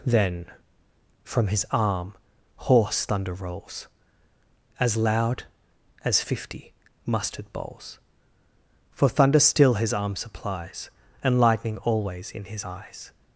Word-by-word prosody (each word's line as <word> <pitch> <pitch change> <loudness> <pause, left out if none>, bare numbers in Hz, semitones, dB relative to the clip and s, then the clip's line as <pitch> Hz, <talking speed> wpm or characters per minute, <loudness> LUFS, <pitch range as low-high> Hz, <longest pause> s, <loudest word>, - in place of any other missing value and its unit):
Then 95 -8 +1 0.8
from 115 - 0
his 100 +1 0
arm 100 -3 -1 0.4
hoarse 115 -5 +3
thunder 95 -3 -3
rolls, 90 -1 -9 0.9
As 120 -3 +2
loud 115 +2 0 0.6
as - - +4
fifty - - -7 0.3
mustard - - -3
bowls; - - -11 0.9
For 140 - +3
thunder 140 +4 +5
still 145 -4 +7
his 110 0 0
arm 100 -1 -2
supplies, 95 -4 -8 0.3
And 125 -2 +2
lightning 115 -2 +3
always 105 -4 -3
in 100 -3 -10
his 105 +1 -7
eyes. 90 0 -12
110 Hz, 110 wpm, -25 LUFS, 95-115 Hz, 0.9 s, still